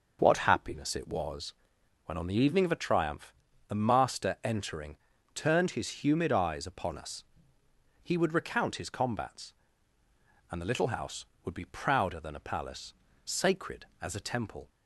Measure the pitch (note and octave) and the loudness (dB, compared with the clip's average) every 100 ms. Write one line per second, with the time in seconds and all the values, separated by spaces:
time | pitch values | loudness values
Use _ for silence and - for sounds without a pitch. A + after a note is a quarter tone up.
0 | _ _ - - - F#2 - D2+ C#2 - | _ _ 6 6 4 4 2 -8 -6 -6
1 | - D#2+ D2 D2 - _ _ _ _ _ | -4 -4 -4 -8 -12 _ _ _ _ _
2 | - E2 E2+ G#2 C#3 F3+ F3+ E3 - G2+ | -8 -6 0 2 4 4 2 0 2 2
3 | D#2 D2 - _ _ _ _ G#2+ G#2+ B2 | 2 -4 -14 _ _ _ _ 0 4 6
4 | B2+ - G2 - A#2 A2 - D#2 D2 D2+ | 4 0 -2 -2 -2 -2 -4 -8 -10 -14
5 | _ _ _ - D3+ E3 F3+ - G#2 - | _ _ _ -2 2 4 2 -2 -6 -2
6 | C#3+ D#3 D#3+ A2 E2+ D2+ C#2+ - F2+ C#2+ | 2 2 4 4 4 0 -8 -6 -6 -6
7 | - - _ - _ _ _ _ _ _ | -10 -14 _ -20 _ _ _ _ _ _
8 | - F3 E3 E3 - A#3+ F3+ - F2 - | -2 2 2 2 0 -2 0 -2 -10 -2
9 | B2+ G#2+ C2 - - _ _ _ _ _ | -2 -2 -6 -10 -18 _ _ _ _ _
10 | _ _ _ _ _ F2 F2 B2+ F3+ - | _ _ _ _ _ -6 -2 0 0 0
11 | C#2 - - _ - F2 E2+ - - C3+ | -6 -10 -14 _ -10 -8 -12 -4 2 2
12 | F#2+ E2+ D#2 D2 - F2 C2+ C2+ - _ | 2 -2 -8 -10 -6 -4 -4 -10 -16 _
13 | _ _ - - F#3+ F#3+ - - - _ | _ _ -6 0 0 0 -4 -12 -14 _
14 | E2+ G2+ - A#2+ A2 D2 C#2+ _ | -6 -6 -4 -4 -4 -8 -16 _